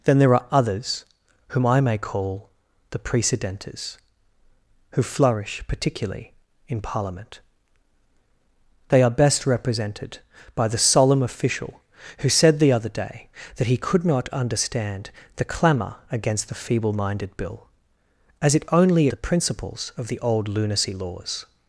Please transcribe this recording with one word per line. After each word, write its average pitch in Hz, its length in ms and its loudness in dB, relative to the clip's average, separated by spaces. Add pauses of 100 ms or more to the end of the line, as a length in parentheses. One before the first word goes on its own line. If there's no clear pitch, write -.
Then 139 160 6
there 135 140 8
are 120 180 4
others 117 540 0 (440)
whom 127 160 0
I 123 140 4
may 120 200 2
call 98 500 -6 (400)
the - 80 -10
Precedenters; - 1000 -4 (920)
who 131 100 0
flourish 113 640 0
particularly - 680 -6 (340)
in 117 140 -6
Parliament. 98 600 -8 (1500)
They 131 140 6
are 120 80 4
best 143 340 2
represented 113 720 -4 (380)
by 117 120 0
the 110 120 -2
solemn 135 420 6
official - 600 -4 (360)
who 135 100 0
said 156 300 4
the 147 120 6
other 113 180 0
day - 380 -10 (300)
that 117 100 0
he 123 100 2
could 175 260 0
not 147 260 0
understand 110 840 -4 (240)
the - 100 -4
clamour 123 520 0 (140)
against 107 380 -4
the - 60 -8
Feeble 113 380 -2
Minded 101 440 -4
Bill, 101 320 -10 (720)
as 147 140 4
it 156 160 0
only 170 400 4
the - 120 -8
principles - 720 -4
of 117 120 -8
the 117 140 -6
old 110 280 0
Lunacy 104 460 -2
Laws. 90 500 -10 (240)